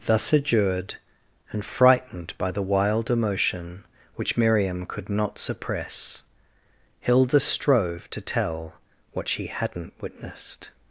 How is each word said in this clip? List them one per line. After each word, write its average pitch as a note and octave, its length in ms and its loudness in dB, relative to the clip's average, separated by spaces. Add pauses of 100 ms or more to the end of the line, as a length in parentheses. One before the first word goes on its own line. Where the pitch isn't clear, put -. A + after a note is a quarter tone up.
Thus A2 280 2
adjured, G2+ 600 2 (560)
and G#2+ 120 -4
frightened B2+ 760 2
by F#2 140 -2
the G2+ 100 -2
wild G2+ 500 2
emotion G2 720 -2 (320)
which - 220 -2
Miriam G2+ 480 2
could F#2+ 240 -8
not G#2 280 -2
suppress, - 880 -6 (760)
Hilda B2+ 400 4
strove F#2+ 720 0
to - 120 -6
tell E2 520 -4 (400)
what - 160 -4
she - 180 -4
hadn't - 540 -6
witnessed. - 720 -12 (180)